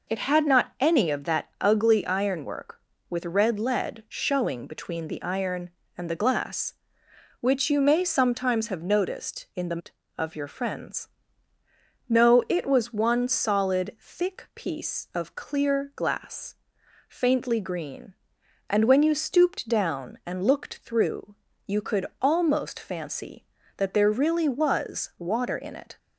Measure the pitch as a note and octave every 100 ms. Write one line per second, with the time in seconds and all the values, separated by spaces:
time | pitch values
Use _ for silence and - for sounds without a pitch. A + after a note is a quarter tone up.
0 | _ A3 - D4+ D4 C4 - _ D4 E4
1 | E3+ C#3+ C#3+ D#3+ - _ G3+ G#3+ A3+ A3
2 | - F#3+ G3+ F3 A2+ D2+ - - _ _
3 | _ E3+ E3+ F3+ A3 G#3 A#3+ A3+ - -
4 | _ - - C#4 G3 B2 B2+ - - E3+
5 | D#3+ - E3 F#3+ F#3+ F3+ F3 _ _ -
6 | F3 E3 A3+ A3+ - - - _ _ _
7 | _ - _ _ A#3+ C4+ - D4 C#4 D#4+
8 | F4+ - B3+ A#3+ B3+ A3+ A3 F3 F3 G#3
9 | E3+ - - - - - F3+ E3+ - _
10 | _ - D#3+ D#3+ C#3+ - A#3 D3 - -
11 | - _ _ _ _ _ _ _ _ _
12 | _ A3+ A#3+ B3 - F4 - C4+ A3 G#3
13 | A3+ A#3+ B3 - - G3+ G3 F#3 F3+ _
14 | - - F4+ - - - - D#3 - -
15 | - F3 E3 - - C#4+ C#4+ C#4 C#4 -
16 | D#3+ - - - - - _ _ _ _
17 | _ - B3 B3+ B3+ A#3 F3+ F3+ D3 C3+
18 | - - _ _ _ _ _ G#3+ A3 C4+
19 | D#4 D4 - F4 F4 - A3+ A3+ F3+ C#3
20 | B2+ - - F3+ G3+ C#4+ - - - A#3
21 | F3 D#2+ - - _ _ - G#3 G#3 G3+
22 | E3 _ C4+ E4 E4+ E3+ D3+ - - E3+
23 | D3+ - - - _ _ _ - F#3+ G#3
24 | G#3 G#3+ D4+ E4+ D#4+ B3 D4+ E3 - -
25 | - _ E3+ A3+ A#3+ D#3+ - - - -
26 | _